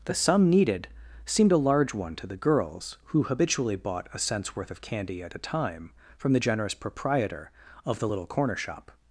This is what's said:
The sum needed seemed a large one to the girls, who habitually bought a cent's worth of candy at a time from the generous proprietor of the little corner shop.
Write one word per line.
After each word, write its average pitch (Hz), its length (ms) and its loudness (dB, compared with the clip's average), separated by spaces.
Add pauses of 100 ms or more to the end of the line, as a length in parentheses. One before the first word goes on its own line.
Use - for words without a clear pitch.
The 120 100 -4
sum 185 340 6
needed 147 380 4 (380)
seemed 214 260 4
a 175 60 6
large 139 360 4
one 85 220 -6
to - 120 -12
the 98 80 -8
girls, 95 680 0
who 151 180 2
habitually 127 520 0
bought 92 380 -6
a - 60 -10
cent's - 360 -4
worth 95 160 -8
of 92 100 -14
candy 95 400 -8
at 85 140 -14
a - 40 -10
time 85 520 -6 (260)
from 135 160 2
the 131 60 4
generous 110 360 0
proprietor 104 800 -4 (340)
of 127 140 -2
the 113 80 -2
little 98 220 -4
corner 131 280 -2
shop. - 360 -10 (200)